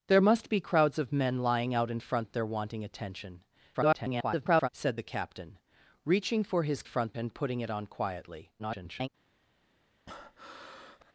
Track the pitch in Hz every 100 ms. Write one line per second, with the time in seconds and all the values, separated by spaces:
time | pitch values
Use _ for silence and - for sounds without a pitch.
0 | - 190 196 226 - 208 - 165 151 147
1 | 135 143 131 127 123 120 123 120 117 117
2 | - 123 110 120 110 107 107 110 104 -
3 | 101 92 95 90 _ _ _ - 151 151
4 | 127 123 117 135 151 165 131 - 143 117
5 | - 110 90 - 85 98 _ _ _ _
6 | - 196 - 220 202 175 151 139 - 131
7 | 113 117 117 - 131 123 113 107 104 -
8 | 104 90 80 80 - _ 107 110 90 -
9 | 131 _ _ _ _ _ _ _ _ _
10 | - - - _ - - - - - -
11 | -